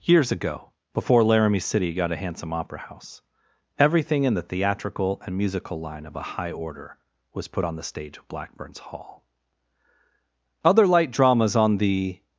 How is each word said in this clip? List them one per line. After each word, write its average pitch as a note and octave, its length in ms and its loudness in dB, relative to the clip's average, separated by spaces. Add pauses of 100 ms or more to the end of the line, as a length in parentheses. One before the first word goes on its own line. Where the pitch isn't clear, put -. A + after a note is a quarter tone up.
Years E3+ 280 4
ago, E2+ 400 -6 (240)
before A#2 280 4
Laramie A2 360 4
City F2+ 340 -2
got E2+ 180 -2
a E2+ 40 -2
handsome E2 360 -8
opera D#2+ 280 -6
house, - 420 -18 (560)
everything D3+ 460 2
in C3 100 2
the F2+ 80 0
theatrical G2 840 -2
and F#2 140 -6
musical F#2+ 420 -4
line D#2 280 -10
of D2 80 -16
a - 200 -10
high F2 160 -6
order D#2 460 -10 (380)
was F#2 120 -6
put - 180 -4
on E2 120 -4
the D#2 80 -10
stage D2+ 320 -12
of - 140 -20
Blackburn's D2+ 480 -12
Hall. - 480 -16 (1400)
Other F#3+ 240 6
light E3+ 240 2
dramas A#2+ 420 4
on G#2+ 240 4
the F#2+ 420 0 (180)